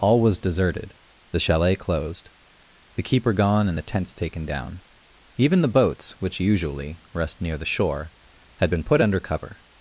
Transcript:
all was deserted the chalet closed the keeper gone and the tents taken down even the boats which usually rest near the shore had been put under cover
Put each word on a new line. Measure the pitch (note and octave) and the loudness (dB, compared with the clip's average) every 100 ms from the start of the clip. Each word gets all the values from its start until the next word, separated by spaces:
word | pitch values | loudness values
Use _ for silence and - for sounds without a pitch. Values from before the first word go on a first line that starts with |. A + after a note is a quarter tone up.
all | G2 A#2 | 4 4
was | A2+ F#2 | 4 2
deserted | F#2+ F2 F#2 D#2+ - - - - - | -2 0 0 0 -10 -18 -20 -20 -6
the | E2+ | -2
chalet | - D#2+ F2+ | 2 2 2
closed | F#2+ - D#2+ D2+ F2 - - - - - - - | 0 -2 -2 -4 -10 -16 -20 -20 -20 -20 -20 -12
the | - | -8
keeper | - C3 A#2 | 0 0 2
gone | G2 G2+ G#2 G2+ | 2 4 4 2
and | D#2+ | -2
the | |
tents | - G2+ F2+ | -4 -4 -4
taken | - E2 E2 D2+ | -4 -6 -6 -6
down | C#2+ B1 F2+ - - - - - - | -6 -8 -14 -18 -20 -20 -20 -14 0
even | C#3 F#3 | 2 4
the | D3 | 4
boats | C3 G2+ B1+ - - | 4 2 0 -8 -6
which | F#2 - | -6 -2
usually | F#2 G2+ D#2+ C#2 C#2+ E2+ - | 2 2 0 -6 -10 -12 -10
rest | E2+ D#2+ - | -4 -4 -4
near | E2+ D#2 | -4 -4
the | |
shore | D#2 - F#2 C#2+ D#2+ - - - - - | -6 -2 -2 -2 -8 -16 -20 -20 -20 -2
had | F2 | 0
been | E2 | 0
put | D#2 D3 | 2 2
under | G#2+ F#2+ | 4 2
cover | - D#2 - - - - | -2 -6 -6 -18 -20 -20